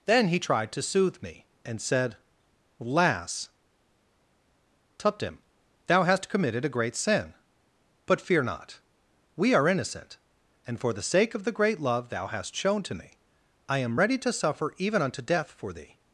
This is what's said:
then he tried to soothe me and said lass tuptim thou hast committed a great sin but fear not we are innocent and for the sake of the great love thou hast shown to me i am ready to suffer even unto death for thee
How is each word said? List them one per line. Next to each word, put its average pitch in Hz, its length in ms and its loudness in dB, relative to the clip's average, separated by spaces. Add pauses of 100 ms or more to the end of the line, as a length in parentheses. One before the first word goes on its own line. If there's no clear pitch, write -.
then 220 240 4
he 175 100 2
tried 110 340 0
to 143 80 -6
soothe 190 400 0
me 80 260 -14 (160)
and 113 180 -8
said 127 360 0 (640)
lass 123 720 0 (1500)
tuptim - 460 -2 (440)
thou 180 160 4
hast 190 260 2
committed 127 360 0
a 151 40 -2
great 120 260 -2
sin 127 400 -2 (720)
but - 160 2
fear 160 220 2
not - 380 -8 (540)
we 233 180 2
are 143 160 6
innocent - 480 -4 (480)
and 120 160 -6
for 117 120 0
the 107 100 -6
sake 226 320 2
of 202 100 -6
the 240 60 -2
great 208 280 0
love 123 300 -2
thou 95 180 -6
hast 101 280 -8
shown 202 280 0
to - 120 -8
me - 240 -16 (500)
i 135 100 0
am 120 220 0
ready 214 200 4
to 247 140 -2
suffer 156 460 -2
even 202 240 0
unto 131 180 -4
death 156 300 -2
for 98 220 -10
thee 80 260 -16 (160)